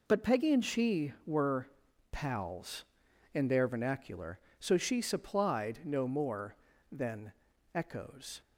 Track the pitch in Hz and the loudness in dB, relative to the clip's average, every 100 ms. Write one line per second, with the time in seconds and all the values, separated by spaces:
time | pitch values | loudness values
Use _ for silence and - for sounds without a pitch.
0 | _ 208 214 254 311 269 208 - 233 185 | _ 2 4 4 6 4 2 0 2 2
1 | 143 - - 151 139 131 127 _ _ _ | 0 -6 -2 2 2 0 -4 _ _ _
2 | _ - 147 117 87 90 - - - _ | _ -6 -4 -2 -4 -8 -10 -12 -14 _
3 | _ _ _ 151 131 131 127 123 123 135 | _ _ _ -2 2 4 4 2 -2 -4
4 | - 90 85 87 _ _ - 180 - 247 | -6 -10 -8 -10 _ _ 2 2 4 0
5 | - 196 - 196 202 120 107 113 165 143 | 0 -4 -2 0 2 0 -2 -6 -2 0
6 | 127 139 143 104 101 - _ _ _ 139 | 0 0 -2 -2 -6 -12 _ _ _ -6
7 | 123 110 107 - _ _ _ 175 160 107 | -6 -6 -12 -18 _ _ _ -6 -6 -10
8 | - - - - _ | -12 -14 -14 -14 _